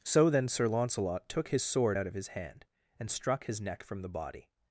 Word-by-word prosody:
So 155 +1 +7
then 135 -4 +4
Sir 120 0 +2
Launcelot 110 -6 0
took 160 -1 -2
his 135 -3 +2
sword 115 -7 +3
out 95 -1 -1
of 90 - -8
his 95 -1 -6
hand, - - -10 0.3
and 115 -2 -7
struck 130 +1 0
his 110 -3 -4
neck 100 -3 -6
from 100 -3 -9
the 95 - -8
body. 80 -2 -9
115 Hz, 230 wpm, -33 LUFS, 95-130 Hz, 0.3 s, So